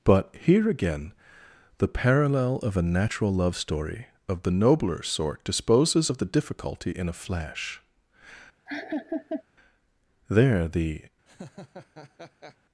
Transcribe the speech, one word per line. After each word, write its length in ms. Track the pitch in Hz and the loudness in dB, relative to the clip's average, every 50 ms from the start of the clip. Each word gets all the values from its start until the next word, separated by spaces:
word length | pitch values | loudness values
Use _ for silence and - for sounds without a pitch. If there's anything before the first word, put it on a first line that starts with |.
| _ | _
But 320 | - 98 95 - - - - | 6 6 6 4 -2 -16 -2
here 300 | - - 180 220 214 226 | 2 4 4 4 4 0
again 440 | 180 - 98 85 78 73 73 85 - _ _ - - - - - - _ _ _ _ | -2 -2 -2 -2 -2 -4 -8 -12 -14 _ _ -20 -20 -20 -20 -20 -20 _ _ _ _
the 100 | _ 98 | _ -2
parallel 680 | - - - - 123 131 143 147 139 139 135 127 123 131 | -2 -2 0 2 2 4 4 2 2 0 0 0 0 -2
of 200 | - - 117 98 | -2 -2 -2 0
a 40 | 92 | 0
natural 520 | 85 85 87 90 101 110 - - 110 101 95 | 0 2 2 2 0 0 -2 -2 0 0 2
love 240 | 92 90 90 85 | 2 0 0 0
story 480 | - - - 80 76 76 80 85 110 123 - _ _ _ - | -4 -6 -4 -4 -4 -4 -6 -8 -10 -14 -18 _ _ _ -8
of 140 | 95 87 - | -8 -4 -2
the 80 | 95 | 0
nobler 500 | 90 92 107 123 156 151 - 92 80 - | 2 4 6 6 4 4 2 -4 -4 -4
sort 420 | - - - - 80 76 - - _ | -6 -8 -4 -4 -4 -4 -4 -6 _
disposes 680 | - 95 - - - 113 123 156 165 - 170 160 - | -6 -6 -4 2 4 4 4 4 4 2 0 0 0
of 80 | 127 | -2
the 80 | - 98 | -4 -4
difficulty 680 | 90 - 151 - - - - - - - - - 90 | 0 0 -2 -2 -2 -12 -10 -8 -10 -10 -8 -8 -8
in 180 | 82 - 92 | -6 -4 -6
a 60 | 85 85 | -6 -6
flash. 680 | - - - 92 85 80 71 - - - - - - _ _ _ _ _ _ _ _ - - - - - - _ _ _ - 294 294 - - 330 285 - - 330 311 - _ 320 - _ _ _ _ _ _ _ _ _ _ _ _ _ _ _ _ _ | -8 -6 -6 -4 -4 -4 -8 -10 -12 -12 -12 -12 -16 _ _ _ _ _ _ _ _ -20 -20 -20 -20 -20 -20 _ _ _ -12 -12 -12 -8 -8 -8 -8 -6 -6 -8 -8 -6 _ -10 -10 _ _ _ _ _ _ _ _ _ _ _ _ _ _ _ _ _
There 400 | - 95 107 131 139 113 90 82 | 0 4 4 4 4 4 2 0
the 440 | 80 - 87 82 80 78 73 - - _ _ _ _ _ _ - - _ - 180 _ _ 185 - _ _ 160 143 135 _ _ 170 156 _ _ - 151 _ _ _ _ | 0 -2 -2 -2 -2 -4 -8 -14 -20 _ _ _ _ _ _ -20 -20 _ -20 -20 _ _ -20 -20 _ _ -20 -20 _ _ _ -20 -20 _ _ -20 -20 _ _ _ _